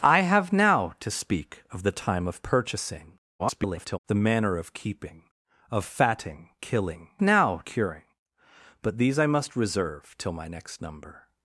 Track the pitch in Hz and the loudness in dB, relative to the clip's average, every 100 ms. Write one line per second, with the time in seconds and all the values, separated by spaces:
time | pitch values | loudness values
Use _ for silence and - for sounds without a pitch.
0 | - 175 180 202 180 196 208 156 87 - | 6 4 6 2 4 2 4 4 0 -6
1 | - - - 87 - - _ 92 98 - | -8 -6 -2 -2 -2 -18 _ -2 -2 0
2 | - 92 90 - - 127 120 107 - 82 | -2 0 -2 -6 0 0 0 -8 -8 -10
3 | 78 _ _ _ - - 101 92 - 92 | -16 _ _ _ -4 -2 -4 -4 -6 -8
4 | - 104 107 113 104 87 82 - 107 98 | -2 2 2 2 0 -2 -6 -10 -10 -8
5 | 78 80 _ _ _ _ _ 110 - - | -12 -16 _ _ _ _ _ -4 -4 2
6 | 123 113 - 73 82 _ - 117 92 80 | 2 2 -6 -14 -20 _ -4 -2 -2 -6
7 | 82 _ 196 208 139 85 - - 98 78 | -18 _ 2 4 4 0 -4 -2 -2 -4
8 | _ _ _ _ _ - - _ 110 110 | _ _ _ _ _ -20 -20 _ -6 2
9 | 123 135 151 147 143 127 107 98 82 76 | 2 4 2 2 0 -2 0 0 -2 -6
10 | - - 95 82 80 85 - - 82 76 | -16 -8 -8 -6 -10 -12 -14 -14 -14 -14
11 | 80 - _ _ | -18 -20 _ _